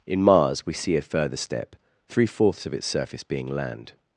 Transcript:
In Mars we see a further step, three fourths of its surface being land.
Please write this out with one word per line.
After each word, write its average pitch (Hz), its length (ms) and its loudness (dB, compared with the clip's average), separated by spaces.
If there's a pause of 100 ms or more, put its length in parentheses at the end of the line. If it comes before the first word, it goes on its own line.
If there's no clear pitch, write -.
In 95 180 0
Mars 80 420 6
we 82 80 -4
see 85 220 -2
a 73 60 0
further 71 360 -4
step, - 400 -8 (320)
three 120 180 2
fourths 104 400 0
of 67 80 -6
its - 120 -8
surface - 380 -6
being 65 240 -8
land. 62 440 -8 (240)